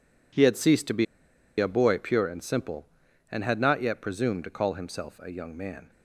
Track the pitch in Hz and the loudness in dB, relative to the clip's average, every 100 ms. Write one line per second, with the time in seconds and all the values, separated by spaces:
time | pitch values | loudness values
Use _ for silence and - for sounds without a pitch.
0 | _ _ _ - 135 - 156 147 - 110 | _ _ _ 6 6 6 4 4 2 -2
1 | 113 _ _ _ _ - 101 104 123 95 | -2 _ _ _ _ -2 0 4 4 2
2 | - 120 90 85 - 131 - 76 - _ | 0 0 0 -6 -4 -4 -4 -12 -12 _
3 | _ _ _ 113 107 110 131 147 120 107 | _ _ _ -6 -2 0 2 2 -2 -4
4 | 107 95 127 95 92 - 101 87 87 - | -6 -2 -2 -2 -6 -2 -2 -2 -8 -10
5 | 76 - 87 90 82 80 95 90 - _ | -10 -12 -12 -12 -12 -10 -10 -12 -18 _